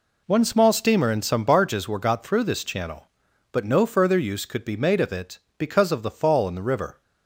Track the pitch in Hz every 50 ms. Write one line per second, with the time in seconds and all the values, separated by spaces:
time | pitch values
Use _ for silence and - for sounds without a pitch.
0 | _ _ _ _ _ - 185 233 233 - - 220 226 226 214 - - 226 226 196
1 | 135 113 110 107 104 - 123 113 107 131 147 180 196 - - 101 92 - 107 98
2 | 98 113 117 117 - - 196 226 247 180 117 - - - - 98 87 82 78 76
3 | _ _ _ _ _ _ _ _ _ _ - 127 101 104 127 175 226 - - 190
4 | 185 180 185 185 139 101 98 101 - - - - - - 107 101 135 170 202 190
5 | 143 - 95 90 92 - - _ _ _ _ _ 156 151 - 202 202 180 165 120
6 | 110 107 - - - 156 156 135 104 92 87 90 98 120 135 123 82 73 - _
7 | _ _ _ _ _